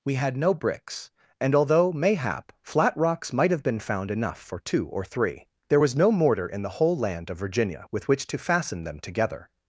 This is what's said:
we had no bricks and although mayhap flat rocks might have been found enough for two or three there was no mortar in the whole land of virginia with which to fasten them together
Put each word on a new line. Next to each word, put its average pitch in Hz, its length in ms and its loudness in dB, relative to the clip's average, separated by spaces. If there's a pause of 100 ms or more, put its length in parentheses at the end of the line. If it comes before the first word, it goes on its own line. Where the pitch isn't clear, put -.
we 139 120 -2
had 131 200 -2
no 165 200 2
bricks - 560 -6 (280)
and 135 140 2
although 156 380 4
mayhap 147 600 -2 (120)
flat 175 340 2
rocks 165 340 -2
might 147 200 2
have 160 100 -2
been 117 180 -2
found 98 300 -4
enough 104 300 -4
for - 200 -12
two 120 280 -2
or 95 180 -6
three 101 400 -4 (240)
there 147 140 6
was 135 120 2
no 170 160 4
mortar 135 380 2
in 101 140 -6
the 95 160 -8
whole 165 200 2
land 87 320 -4
of 90 60 -6
virginia 95 560 -2
with 104 160 -4
which 139 200 2
to 143 100 -6
fasten 151 480 -2
them 76 160 -10
together 104 480 -4 (180)